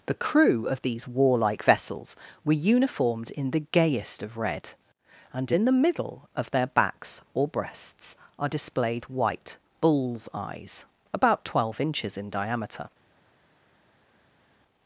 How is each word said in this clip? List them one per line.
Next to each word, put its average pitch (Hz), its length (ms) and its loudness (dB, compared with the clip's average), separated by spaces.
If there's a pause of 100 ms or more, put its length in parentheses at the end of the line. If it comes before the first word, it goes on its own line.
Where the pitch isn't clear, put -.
The - 80 -2
crew 196 520 4
of 131 140 -2
these 120 260 -4
warlike 123 560 2
vessels - 520 2 (280)
were 151 100 2
uniformed 147 800 2
in 135 220 -4
the 156 200 -2
gayest 151 520 0
of 110 140 -10
red, 98 340 -4 (600)
and 131 180 -4
in 196 140 2
the 262 80 4
middle 254 640 0
of - 160 -4
their 127 160 0
backs - 540 0 (120)
or 139 140 0
breasts - 720 -4 (220)
are 143 100 -2
displayed 120 560 -2
white 123 520 -4 (240)
"bull's 127 520 2
eyes" - 520 -8 (280)
about 220 320 2
twelve 113 360 -2
inches 147 360 -4
in 101 120 -8
diameter. 104 600 -6 (2000)